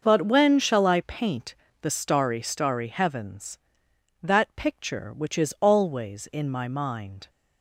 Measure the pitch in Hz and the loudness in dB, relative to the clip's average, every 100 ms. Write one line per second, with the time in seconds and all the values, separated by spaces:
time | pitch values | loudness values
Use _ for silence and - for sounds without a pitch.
0 | 220 214 208 269 294 285 - 214 190 175 | 6 4 4 4 6 4 4 4 4 2
1 | - - 226 123 - - _ _ 156 - | -2 -6 -4 -4 -8 -20 _ _ -6 -6
2 | - 147 131 117 - - 143 120 117 - | 0 2 2 -2 -6 -4 -2 -2 -6 -2
3 | 185 131 101 98 - - _ _ _ _ | -2 -2 -10 -12 -16 -18 _ _ _ _
4 | _ _ 165 202 - - 294 _ - 117 | _ _ 0 2 0 -4 -6 _ -10 -8
5 | 107 117 151 - 156 - 208 208 185 131 | -10 -8 -4 -2 -2 2 4 4 2 -4
6 | 107 101 - 151 143 131 123 139 139 113 | -8 -12 -10 -6 -4 -4 -6 -4 -4 -6
7 | 98 98 - _ _ _ | -10 -16 -20 _ _ _